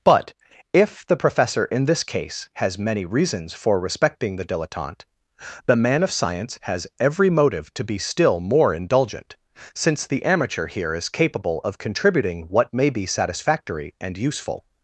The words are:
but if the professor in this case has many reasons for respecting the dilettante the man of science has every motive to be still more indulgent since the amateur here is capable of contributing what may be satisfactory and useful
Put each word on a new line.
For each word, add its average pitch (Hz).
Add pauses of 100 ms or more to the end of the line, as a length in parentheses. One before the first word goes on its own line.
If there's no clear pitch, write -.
but - (400)
if 202
the 165
professor -
in 131
this 156
case -
has 98
many 104
reasons 90
for 101
respecting 95
the 90
dilettante 82 (640)
the 123
man 123
of 190
science 90
has 90 (120)
every 156
motive 147
to 123
be 104
still 113
more 107
indulgent 101 (380)
since -
the -
amateur 139
here 82
is 85
capable 101
of 101
contributing 104
what 101
may 131
be 110
satisfactory 90
and 92
useful - (200)